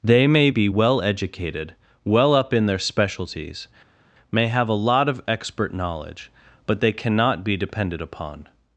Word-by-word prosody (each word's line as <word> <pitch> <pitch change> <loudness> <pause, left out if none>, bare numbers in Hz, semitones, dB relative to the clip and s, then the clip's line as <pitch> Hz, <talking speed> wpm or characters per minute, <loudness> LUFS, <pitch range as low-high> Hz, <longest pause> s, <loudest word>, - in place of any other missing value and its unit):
They 120 +4 +6
may 145 -1 +6
be 110 -7 +2
well 110 +6 +2
educated, 95 -5 -5 0.3
well 120 +8 +4
up 135 -1 +2
in 115 -3 +3
their 95 -2 0
specialties, 95 -1 -4 0.6
may 115 +2 +2
have 120 0 0
a - - +1
lot 120 +7 +2
of 130 -3 -4
expert 115 -6 -4
knowledge, 85 -5 -8 0.3
but 105 -1 -2
they 115 -2 +4
cannot 115 +3 0
be 105 -2 -1
depended 90 -3 -5
upon. 75 -2 -12
110 Hz, 160 wpm, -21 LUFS, 95-120 Hz, 0.6 s, They